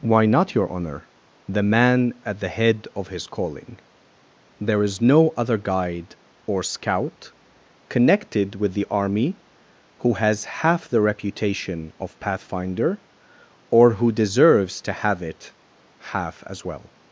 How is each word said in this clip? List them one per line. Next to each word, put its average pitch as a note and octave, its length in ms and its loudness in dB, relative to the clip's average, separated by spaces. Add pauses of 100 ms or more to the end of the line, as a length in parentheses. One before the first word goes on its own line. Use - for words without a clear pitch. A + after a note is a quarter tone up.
"Why A2 240 4
not, C3+ 300 2
your G#2 140 2
honor? D#2+ 400 -8 (380)
The G2 140 -2
man A#2+ 520 2 (120)
at G#2 140 -6
the G2 100 -4
head A2+ 460 0
of G2+ 140 -8
his F2+ 180 -10
calling. - 520 -8 (800)
There G#2 220 0
is G2+ 180 -2
no C#3+ 380 6
other A#2 200 -2
guide F2+ 600 -4 (300)
or G2 160 -2
scout - 720 -6 (580)
connected G#2+ 680 2
with G2 160 -2
the G2 180 -2
army G#2 500 -2 (580)
who A#2+ 160 0
has G#2+ 300 0 (180)
half E3+ 260 0
the A2+ 140 2
reputation G2 1000 -4
of - 180 -12
Pathfinder, G2 840 -4 (680)
or A#2 240 8
who A#2 160 2
deserves A2 720 2
to G#2 100 -6
have G2 280 -2
it D#2+ 320 -12 (460)
half - 480 -10
as G2 200 -12
well." D#2+ 300 -12 (180)